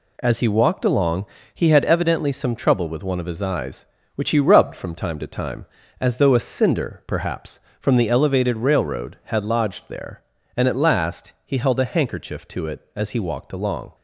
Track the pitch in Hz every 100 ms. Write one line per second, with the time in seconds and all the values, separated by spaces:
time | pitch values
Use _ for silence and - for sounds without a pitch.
0 | _ - 123 117 117 104 131 190 214 123
1 | 85 87 104 - - - 165 151 - 165
2 | 165 160 151 135 131 117 - 104 82 78
3 | 95 90 85 85 95 87 67 - - _
4 | _ - 135 151 143 180 - - 87 82
5 | 92 76 76 - 76 55 - _ _ _
6 | 127 117 143 120 - - 208 95 57 -
7 | - 90 85 67 - - _ _ - 127
8 | 110 120 147 135 123 113 123 147 80 62
9 | 62 90 - 110 104 117 107 - _ -
10 | 50 - _ _ _ - 127 113 160 107
11 | 82 - - _ _ 135 131 123 127 175
12 | 139 87 - 73 - 92 78 71 _ -
13 | 107 117 90 69 - 92 101 73 52 _